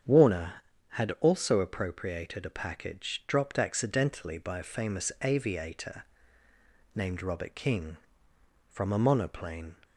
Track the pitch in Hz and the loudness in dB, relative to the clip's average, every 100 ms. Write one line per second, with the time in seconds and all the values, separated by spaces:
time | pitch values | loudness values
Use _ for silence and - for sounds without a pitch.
0 | - 147 135 90 85 - _ _ _ - | 8 10 10 6 -4 -10 _ _ _ -4
1 | 110 87 160 180 - 110 90 - 92 - | -2 4 4 4 2 2 2 -4 -8 -6
2 | 98 85 85 101 87 - 90 82 - 85 | -6 -6 -8 -10 -10 -8 -8 -8 -10 -10
3 | - - - 143 139 - 104 - 110 131 | -8 -8 -2 0 0 -2 0 -2 -2 0
4 | 139 - 82 80 90 90 - - 110 95 | 0 -2 -10 -8 -6 -8 -6 -4 -4 -2
5 | - - 135 139 117 87 80 - - - | -4 -2 0 0 0 -4 -6 -10 -12 -12
6 | - _ - _ _ _ _ _ _ 110 | -18 _ -20 _ _ _ _ _ _ -4
7 | 95 90 92 85 87 - 143 107 80 82 | -4 -2 -4 -4 -6 -4 -2 -2 -4 -12
8 | _ _ _ _ _ _ _ - 98 104 | _ _ _ _ _ _ _ -4 0 4
9 | 120 135 85 - 87 82 80 82 _ | 4 4 0 -6 -10 -10 -12 -16 _